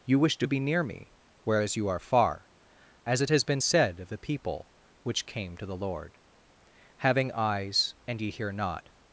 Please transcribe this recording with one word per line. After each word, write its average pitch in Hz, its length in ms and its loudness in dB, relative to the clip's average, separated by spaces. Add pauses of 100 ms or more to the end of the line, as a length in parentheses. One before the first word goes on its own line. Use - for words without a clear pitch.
You 131 140 4
wish 156 220 4
to 156 80 2
be 135 120 0
near 151 240 0
me, 104 300 -10 (300)
whereas 107 320 2
you 104 120 0
are 90 120 0
far, 101 500 2 (560)
as 123 160 0
it 135 80 0
has 151 140 4
been 139 180 0
said 120 400 2
of 90 80 -10
the 107 120 -8
people, 87 520 -6 (320)
which - 240 -4
came 92 300 -8
to 98 100 -10
the 95 100 -6
Lord, 90 420 -6 (800)
Having 131 340 2
eyes, 101 640 -2 (120)
and 117 140 -6
ye 107 100 -2
hear 101 220 -6
not. 95 380 -6 (220)